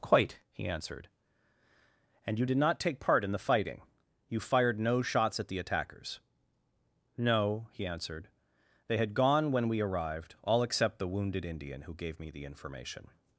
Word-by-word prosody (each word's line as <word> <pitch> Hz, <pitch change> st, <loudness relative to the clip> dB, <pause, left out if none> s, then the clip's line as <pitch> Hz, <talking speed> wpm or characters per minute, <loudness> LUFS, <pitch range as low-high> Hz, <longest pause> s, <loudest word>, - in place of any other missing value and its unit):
"Quite," -, -, +5 dB
he -, -, -7 dB
answered. -, -, -6 dB, 1.2 s
"And 110 Hz, 0 st, -2 dB
you 125 Hz, -, +3 dB
did 130 Hz, +1 st, +1 dB
not 155 Hz, +4 st, +4 dB
take 165 Hz, -8 st, -1 dB
part -, -, +4 dB
in 100 Hz, -, -2 dB
the 100 Hz, -, 0 dB
fighting? -, -, +1 dB, 0.5 s
You 115 Hz, -, -3 dB
fired 120 Hz, 0 st, +3 dB
no 120 Hz, +3 st, +3 dB
shots 110 Hz, -4 st, +1 dB
at -, -, -4 dB
the 95 Hz, -1 st, -4 dB
attackers?" 90 Hz, -, -4 dB, 1.0 s
"No," 110 Hz, -2 st, +2 dB
he 105 Hz, -5 st, -6 dB
answered. 85 Hz, -2 st, -7 dB, 0.6 s
"They 115 Hz, -, +1 dB
had 110 Hz, -2 st, 0 dB
gone 145 Hz, +4 st, +5 dB
when 120 Hz, -2 st, +2 dB
we 110 Hz, -1 st, 0 dB
arrived, 80 Hz, -5 st, -3 dB
all 120 Hz, +1 st, +4 dB
except 115 Hz, -2 st, +1 dB
the 95 Hz, -, -2 dB
wounded 95 Hz, -1 st, -3 dB
Indian 70 Hz, -5 st, -9 dB
who 85 Hz, +2 st, -12 dB
gave 80 Hz, -1 st, -8 dB
me 80 Hz, -1 st, -11 dB
the 70 Hz, 0 st, -11 dB
information." 70 Hz, -3 st, -11 dB
105 Hz, 170 wpm, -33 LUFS, 85-120 Hz, 1.2 s, Quite